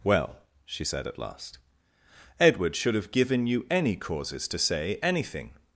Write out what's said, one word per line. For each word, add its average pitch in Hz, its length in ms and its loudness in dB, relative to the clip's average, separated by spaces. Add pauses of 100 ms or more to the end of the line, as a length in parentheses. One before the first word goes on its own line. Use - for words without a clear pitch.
'Well,' 95 340 2 (280)
she - 180 -10
said 67 240 -4
at - 120 -8
last, - 400 -12 (800)
'Edward 101 360 4
should 117 200 0
have 101 160 -2
given 127 360 2
you 120 220 0
any 165 260 2
causes 71 520 -6
to 85 100 -6
say 85 460 -2
anything.' 156 480 -4 (240)